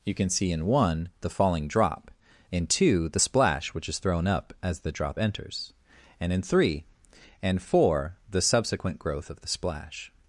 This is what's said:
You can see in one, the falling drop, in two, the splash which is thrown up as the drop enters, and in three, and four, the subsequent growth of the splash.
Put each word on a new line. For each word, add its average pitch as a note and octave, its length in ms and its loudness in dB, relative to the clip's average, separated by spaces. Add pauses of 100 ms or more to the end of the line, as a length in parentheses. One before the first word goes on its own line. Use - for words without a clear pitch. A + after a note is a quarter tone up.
You G2+ 100 -2
can F#2+ 140 2
see F#2 220 0
in D#2+ 140 -2
one, F2 440 2 (120)
the F2 80 -6
falling E2+ 380 0
drop, G2+ 420 0 (420)
in F2 160 -2
two, F#2 420 4
the F#2+ 100 -2
splash F#2 560 2
which - 160 -8
is E2 100 -6
thrown F2 280 0
up F#2+ 340 -2
as F2+ 180 -4
the D#2 120 -6
drop D2 280 -6
enters, - 560 -6 (460)
and F2 140 0
in F#2 80 2
three, A#2 420 2 (580)
and F#2 200 0
four, F2 560 2 (120)
the F#2+ 120 0
subsequent F#2+ 580 0
growth D2 300 -6
of - 120 -14
the - 60 -14
splash. - 640 -8 (180)